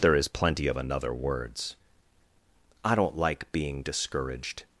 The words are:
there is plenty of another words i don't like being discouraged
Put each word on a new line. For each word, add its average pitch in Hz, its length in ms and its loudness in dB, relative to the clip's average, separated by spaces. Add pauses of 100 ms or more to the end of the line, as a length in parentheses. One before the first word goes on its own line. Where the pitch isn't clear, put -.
there 82 140 8
is 71 120 2
plenty 78 380 0
of 65 120 0
another 65 360 -2
words 62 640 -6 (1080)
i 113 120 4
don't 82 240 4
like 80 320 0
being 71 320 -2
discouraged 65 800 -4 (160)